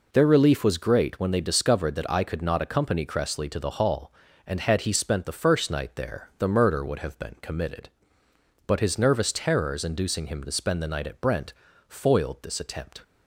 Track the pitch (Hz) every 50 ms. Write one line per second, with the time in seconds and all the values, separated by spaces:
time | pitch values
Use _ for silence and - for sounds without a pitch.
0 | _ _ - 131 147 151 151 143 139 147 139 - - 107 87 82 - 107 120 117
1 | 82 64 - - 95 92 92 90 78 82 80 - - - 120 98 85 78 73 82
2 | - - 80 90 90 - - 78 85 85 85 80 78 - - 143 - - 90 82
3 | 78 - - 78 71 - - - 76 71 - 82 71 69 - - 110 101 73 -
4 | - - _ _ _ _ _ _ _ - - 90 - - 110 101 - 110 101 -
5 | - - 110 95 87 - - - - 160 165 - - - 82 69 69 - _ -
6 | 62 60 - - - _ _ _ 101 95 98 113 120 104 78 71 69 69 73 -
7 | - 71 - _ - - - _ - - 80 80 82 - - - - - _ _
8 | _ _ _ _ _ _ _ _ _ _ _ _ _ - 101 92 110 92 - -
9 | 117 135 139 - - - - - - 160 165 131 80 71 69 76 - 82 82 87
10 | 95 90 - 87 78 67 80 73 65 67 - - - 101 92 85 80 78 78 73
11 | 73 - - _ - 131 113 78 67 - - _ _ _ _ _ _ _ - -
12 | - 135 139 98 73 65 67 _ - 78 - - - - - - - _ - -
13 | - _ _ _ _